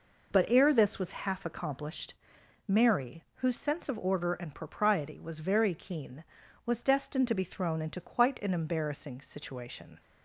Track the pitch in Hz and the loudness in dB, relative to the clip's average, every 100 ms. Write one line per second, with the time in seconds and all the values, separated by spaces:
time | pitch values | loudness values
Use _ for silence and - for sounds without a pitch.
0 | _ _ _ 190 - 247 285 247 208 - | _ _ _ 2 6 6 6 6 4 2
1 | 185 - - 185 170 - 160 135 147 - | -6 -4 -4 -4 -6 -6 -6 -4 -6 -6
2 | - - _ - _ _ - 202 240 170 | -12 -14 _ -20 _ _ 0 4 6 4
3 | 123 151 _ _ 254 240 - 339 - 220 | -2 -12 _ _ -2 0 -2 -2 -2 -2
4 | 185 190 175 175 160 - 156 - 214 190 | 0 0 0 -2 -6 -8 -12 0 2 2
5 | 143 151 165 156 156 208 220 165 - 170 | -2 -8 -10 -6 0 2 2 0 -6 -8
6 | 139 - - - - - - 240 - 269 | -6 -12 -16 -20 -20 -10 -4 0 2 2
7 | - 262 247 190 185 - 175 160 156 - | 0 0 2 0 -2 -2 -2 0 -4 -6
8 | - - 247 - 196 175 156 165 151 143 | -6 2 2 2 -2 0 0 0 0 -4
9 | 139 123 - 147 - 127 120 - - 78 | -8 -10 -10 -10 -8 -8 -8 -10 -12 -18
10 | _ _ | _ _